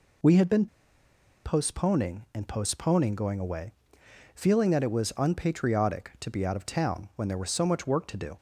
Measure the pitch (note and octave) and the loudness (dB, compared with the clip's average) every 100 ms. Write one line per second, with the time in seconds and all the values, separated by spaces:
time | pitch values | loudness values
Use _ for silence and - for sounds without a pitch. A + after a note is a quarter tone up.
0 | _ _ D3+ F3+ F3+ G#3 G#3 _ _ _ | _ _ 6 6 6 2 0 _ _ _
1 | _ _ _ _ - D#3 - - F3+ F#3 | _ _ _ _ -2 -2 -2 -2 0 2
2 | F2+ F#2 - A2 G2+ A2 G2+ - D#3+ F3 | 0 -6 -10 -10 -6 -4 -4 -2 0 2
3 | A#2+ G2 G2+ G2+ F#2 E2+ F#2 _ _ - | 2 -2 -4 -2 -4 -6 -8 _ _ -20
4 | - - - - F3+ G#3+ G3+ D#3 B2+ A2+ | -20 -20 -20 -2 2 2 2 2 2 0
5 | A2 - C#3+ F3 E3+ D#3+ B2 A2 G#2+ F#2+ | -2 0 0 0 -2 -2 0 2 2 0
6 | - - - G2+ F#2 G2 - E3 D3+ D#2+ | -12 -14 -8 -2 -2 -2 -4 -2 -2 -4
7 | G#2 - G#2 F#2 F#2 - E3+ E3+ - C#3+ | -10 -6 -4 -4 -4 -2 0 0 0 -2
8 | - G2 D#2+ - | -2 -10 -10 -10